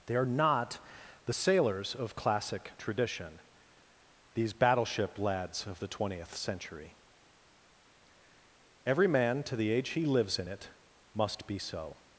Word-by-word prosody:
They 115 Hz, -, -2 dB
are 125 Hz, +1 st, +4 dB
not 130 Hz, -1 st, +3 dB, 0.5 s
the 120 Hz, -, -1 dB
sailors 100 Hz, -, +3 dB
of 115 Hz, -5 st, -6 dB
classic 105 Hz, -1 st, -1 dB
tradition, -, -, -3 dB, 0.9 s
these 115 Hz, -2 st, 0 dB
battleship 115 Hz, -4 st, +3 dB
lads 95 Hz, -4 st, -2 dB
of 95 Hz, -4 st, -10 dB
the 100 Hz, -, -6 dB
twentieth 95 Hz, -5 st, -5 dB
century. -, -, -7 dB, 1.9 s
Every 135 Hz, +11 st, +6 dB
man 130 Hz, -3 st, +3 dB
to 130 Hz, -, -4 dB
the 110 Hz, -1 st, +1 dB
age 125 Hz, +4 st, +1 dB
he 165 Hz, 0 st, 0 dB
lives 120 Hz, -9 st, +3 dB
in 90 Hz, -1 st, -5 dB
it 100 Hz, +1 st, -10 dB, 0.5 s
must 105 Hz, -1 st, -1 dB
be 100 Hz, -2 st, -5 dB
so. -, -, -7 dB
115 Hz, 135 wpm, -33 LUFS, 100-125 Hz, 1.9 s, Every